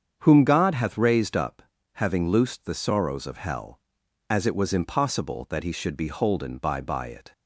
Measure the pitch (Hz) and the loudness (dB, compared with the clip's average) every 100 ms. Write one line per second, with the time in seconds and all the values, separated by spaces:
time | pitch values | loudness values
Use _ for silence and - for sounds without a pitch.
0 | _ _ 160 147 135 147 190 139 110 - | _ _ 8 8 8 4 2 0 -2 2
1 | 117 117 104 90 62 - _ _ _ - | 2 4 2 -2 -4 -8 _ _ _ -4
2 | 101 90 85 107 127 - - 82 - 104 | -2 0 2 2 2 -4 -10 -6 -2 -2
3 | 80 69 69 65 92 64 52 - _ _ | -2 -6 -10 -10 -8 -8 -10 -20 _ _
4 | _ _ _ 107 101 92 98 95 82 - | _ _ _ 0 0 0 0 0 0 -2
5 | 139 - 71 62 62 80 82 80 92 69 | -2 -4 -6 -8 -8 -6 -6 -6 -8 -6
6 | 80 71 110 90 67 65 78 69 67 69 | -8 -2 -2 -2 -6 -6 -6 -6 -6 -8
7 | 62 57 - _ | -8 -14 -20 _